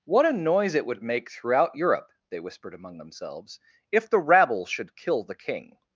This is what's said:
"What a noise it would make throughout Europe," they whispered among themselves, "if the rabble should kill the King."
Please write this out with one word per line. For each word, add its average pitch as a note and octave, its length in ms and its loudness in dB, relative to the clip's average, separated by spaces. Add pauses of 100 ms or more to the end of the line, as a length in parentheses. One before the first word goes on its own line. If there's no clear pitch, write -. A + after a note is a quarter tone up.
"What A3+ 200 4
a D#4+ 80 2
noise F#3 400 0
it D3+ 140 0
would A#2 160 -6
make A#2+ 260 -4
throughout C3+ 460 0
Europe," C#3+ 360 -2 (200)
they F2 80 -8
whispered F2+ 340 -14
among F2+ 240 -16
themselves, D#2+ 600 -14 (320)
"if A3 180 0
the A3 80 2
rabble D3+ 480 4
should - 300 -10
kill D3 260 -2
the G2 140 -12
King." - 420 -10 (180)